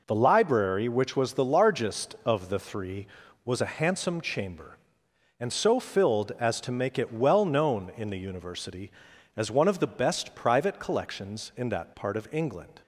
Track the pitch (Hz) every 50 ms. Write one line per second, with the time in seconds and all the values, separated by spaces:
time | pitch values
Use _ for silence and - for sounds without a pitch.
0 | _ - 113 107 120 147 190 226 226 160 131 110 101 95 95 98 113 120 117 123
1 | 131 - - 139 131 123 - - 135 127 143 175 214 220 175 123 117 101 - -
2 | - - - - - 123 117 101 92 90 101 95 - - - 104 95 92 95 101
3 | 101 - - - - - _ _ _ 120 123 - 113 98 - - 156 170 185 -
4 | - 185 170 165 - - - - 101 95 87 80 78 - - _ _ _ _ _
5 | _ _ _ _ _ _ _ _ 120 123 - - - 208 240 254 - - - 190
6 | 190 147 110 104 104 98 - - 120 113 113 - - - 123 123 127 131 - -
7 | 117 - 117 113 127 143 175 208 208 180 135 143 156 151 123 101 92 90 - -
8 | 110 107 98 92 92 98 92 90 85 90 90 - - - 90 92 101 - _ -
9 | - - - - _ _ _ 110 110 104 110 135 160 196 202 - 160 117 - -
10 | 123 151 180 - - - - - - 120 120 135 151 196 190 - - - 170 107
11 | 87 - - - 98 98 104 107 - - _ - 123 120 107 85 82 - _ -
12 | - 101 98 110 - - - 156 165 143 95 85 76 - - - _